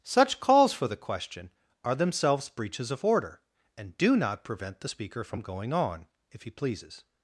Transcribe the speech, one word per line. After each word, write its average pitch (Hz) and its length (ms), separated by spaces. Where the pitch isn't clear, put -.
Such 262 360
calls 269 340
for - 140
the 107 100
question 92 540
are 123 120
themselves 147 540
breaches 117 420
of 139 140
order, 180 360
and 101 200
do 247 180
not 113 280
prevent 95 380
the 131 80
speaker 110 360
from 104 180
going 104 320
on 95 340
if - 120
he 113 60
pleases. 107 540